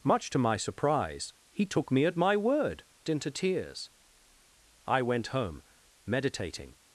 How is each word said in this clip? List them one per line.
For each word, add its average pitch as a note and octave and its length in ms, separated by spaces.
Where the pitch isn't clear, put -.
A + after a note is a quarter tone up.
Much A3 280
to D3 80
my A2+ 180
surprise, G#2 760
he G3+ 140
took - 260
me C3 140
at F3 120
my F#3 180
word, G#3+ 480
into D#3 220
tears. C3 600
I C3 160
went A#2+ 260
home, F2+ 340
meditating. G2 720